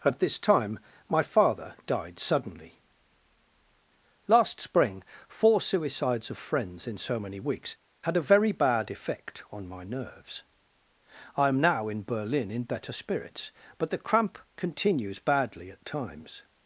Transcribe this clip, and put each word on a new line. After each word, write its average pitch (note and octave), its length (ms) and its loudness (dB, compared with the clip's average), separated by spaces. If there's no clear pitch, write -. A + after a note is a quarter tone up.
At C3 160 2
this - 200 0
time A2 400 2
my D#3 160 2
father C3+ 520 2
died F2+ 340 -4
suddenly. - 600 -4
Last A3+ 320 4
spring G2+ 440 0
four A3 340 4
suicides C#3 680 -2
of A2 80 -8
friends F#2 500 -4
in G#2+ 100 -8
so A#2+ 220 -4
many G2 200 -8
weeks B2 360 -6
had E3 140 0
a D3 100 -2
very G#3 240 6
bad A#2+ 380 2
effect - 600 -8
on G2+ 160 -8
my F2+ 160 -10
nerves. - 600 -10
I C#3 140 4
am C3+ 120 2
now C3+ 280 2
in G#2+ 140 -4
Berlin A2 460 -2
in A#2 140 -4
better A#2+ 300 -6
spirits, - 580 -8
but D#3+ 120 -2
the - 80 -4
cramp A3 420 0
continues D3 640 -2
badly C3 500 0
at - 160 -20
times. E2 580 -10